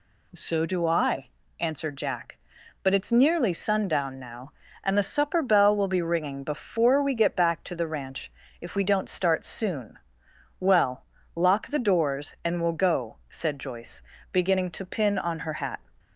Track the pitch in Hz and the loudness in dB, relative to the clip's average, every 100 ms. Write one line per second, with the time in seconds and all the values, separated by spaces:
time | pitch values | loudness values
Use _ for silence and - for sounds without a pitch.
0 | _ _ _ - - 160 160 180 165 170 | _ _ _ -2 0 2 0 0 2 2
1 | 254 170 - _ _ - 165 156 156 139 | 0 -2 -8 _ _ -6 -4 -4 -6 -4
2 | 139 120 - - _ - - _ 190 190 | -6 -6 -10 -20 _ -20 -20 _ 0 0
3 | - 233 285 339 226 170 - 214 202 151 | 2 4 4 4 0 0 0 0 0 0
4 | 139 131 123 120 135 _ - - - 196 | -2 -8 -10 -12 -14 _ -20 -8 -2 0
5 | 196 - 294 339 254 208 202 208 196 185 | 2 2 2 0 2 4 6 4 2 0
6 | 165 170 147 139 139 147 - - 233 277 | 0 0 -2 -6 -6 -6 -6 2 4 4
7 | 277 226 214 - 170 165 - 170 160 156 | 2 2 2 4 0 0 -6 -4 -4 -4
8 | 135 135 - - - - 175 196 196 196 | -6 -10 -14 -18 -20 -14 -6 -2 0 0
9 | 123 - 175 160 - - 214 147 110 - | 0 0 0 0 0 -2 -2 -2 -8 -16
10 | _ _ _ _ - _ 190 185 131 127 | _ _ _ _ -20 _ 4 4 4 -2
11 | _ _ _ - 180 202 - 277 214 180 | _ _ _ 0 2 2 0 -2 2 2
12 | 147 139 147 - 170 175 170 165 185 151 | 2 -2 -8 -6 -4 0 -2 0 0 0
13 | 113 - _ - 160 143 139 117 117 - | -4 -14 _ -4 -2 -2 -8 -8 -8 -8
14 | - - - 180 180 190 180 - 185 - | -10 -20 -4 -2 0 0 -2 -6 -8 -2
15 | 208 202 175 160 160 - 135 110 - - | 0 0 -4 -4 -6 -6 -6 -8 -14 -20
16 | _ | _